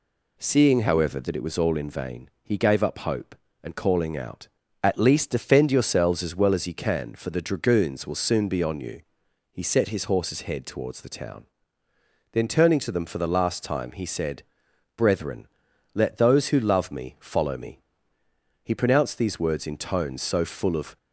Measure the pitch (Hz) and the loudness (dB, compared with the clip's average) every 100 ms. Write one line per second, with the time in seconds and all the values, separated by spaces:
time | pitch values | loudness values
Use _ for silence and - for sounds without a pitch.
0 | _ _ _ _ - 147 147 127 107 80 | _ _ _ _ 0 6 6 6 4 2
1 | 76 67 65 76 71 87 82 78 73 73 | 2 -2 -6 -4 -4 0 0 0 -4 -6
2 | 65 60 67 _ _ 104 107 107 104 - | -8 -10 -16 _ _ 0 2 2 0 -2
3 | - 65 - - _ _ 78 - 98 90 | -6 -6 -8 -20 _ _ -12 -2 0 2
4 | 80 76 58 - - _ _ _ 98 - | 0 -6 -8 -12 -20 _ _ _ 0 2
5 | 117 151 - 123 - 139 151 127 - 92 | 2 2 0 -4 4 4 6 2 2 2
6 | 87 87 85 87 101 95 90 85 113 82 | 2 0 -4 2 2 2 -2 -4 -2 -2
7 | 57 - 90 85 82 92 123 117 80 69 | -6 -10 -6 -6 -4 -2 4 4 2 -4
8 | - 73 - 110 101 92 80 76 60 - | -8 -6 0 0 2 0 -2 -4 -8 -12
9 | _ _ _ _ _ - - 135 101 104 | _ _ _ _ _ -10 0 0 0 -4
10 | - 95 85 78 - 73 65 - 64 - | 0 -2 -2 -8 -6 -6 -6 -10 -10 -10
11 | - - 58 50 - _ _ _ _ _ | -14 -12 -12 -14 -20 _ _ _ _ _
12 | _ _ _ 113 113 - 165 151 - 87 | _ _ _ -2 0 4 6 4 0 -4
13 | 85 87 82 90 87 - - 71 62 82 | -4 -4 0 2 0 -2 -6 -6 -6 -10
14 | 90 - 78 69 _ _ _ _ _ - | -8 -4 -6 -6 _ _ _ _ _ 2
15 | 113 95 73 58 - _ _ _ _ 101 | 2 2 -2 -10 -16 _ _ _ _ 0
16 | 107 - 117 139 - 143 107 95 - 69 | 0 4 4 4 4 0 2 0 0 -8
17 | 64 _ - 90 73 64 - - _ _ | -10 _ -4 -2 -2 -4 -10 -16 _ _
18 | _ _ _ _ _ _ - 110 123 135 | _ _ _ _ _ _ -6 0 4 4
19 | 131 - 113 - 82 78 78 76 - 92 | 2 0 -2 0 -2 -2 -4 -8 -4 -2
20 | 73 65 - 90 82 - 95 82 73 - | -2 -6 -2 -2 -2 -2 -2 -2 -6 -14
21 | _ | _